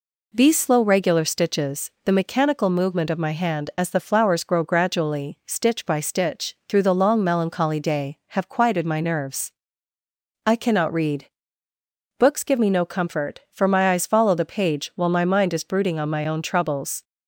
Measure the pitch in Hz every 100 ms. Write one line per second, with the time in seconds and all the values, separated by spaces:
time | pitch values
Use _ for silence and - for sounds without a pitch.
0 | _ _ _ 214 277 320 - 247 214 196
1 | 185 165 160 - 170 - 143 139 - _
2 | - 190 185 254 285 285 196 180 190 175
3 | 160 165 156 156 180 156 147 - 180 185
4 | - 214 220 170 - 175 156 170 185 185
5 | 156 147 143 143 - - 233 233 - 156
6 | - - 175 - - - - 202 190 185
7 | 196 226 185 170 165 - 156 156 147 151
8 | 139 - _ 196 - - 240 185 160 156
9 | 170 160 135 - - _ _ _ _ _
10 | _ _ _ _ - 226 240 208 160 165
11 | 156 143 - _ _ _ _ _ _ _
12 | _ _ 262 285 - 254 208 185 175 -
13 | 170 156 147 - _ - 190 190 190 180
14 | - 220 220 170 165 - 185 147 - -
15 | 175 175 175 196 190 165 - 190 190 160
16 | 151 151 156 156 - 180 165 139 - -
17 | _ _